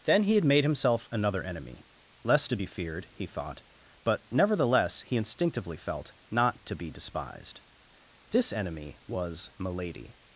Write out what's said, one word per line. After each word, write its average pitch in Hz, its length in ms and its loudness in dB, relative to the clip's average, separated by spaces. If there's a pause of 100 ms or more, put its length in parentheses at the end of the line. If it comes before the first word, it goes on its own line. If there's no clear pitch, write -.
Then 196 200 4
he 208 120 4
had 196 100 4
made 139 180 6
himself 135 480 2
another 104 320 0
enemy, 73 420 -8 (380)
less 127 240 4
to 120 120 0
be 98 120 -2
feared, 85 460 -6
he 95 140 -8
thought; 73 360 -8 (420)
but 110 260 2
nevertheless, 131 720 2
he - 140 -2
instinctively 107 600 -2
felt, 76 360 -6 (180)
not 117 340 0
to - 100 -4
be 80 160 -6
despised. - 720 -10 (720)
This 240 220 2
enemy 80 540 -4
was 87 520 -4
Milady. 90 580 -6 (180)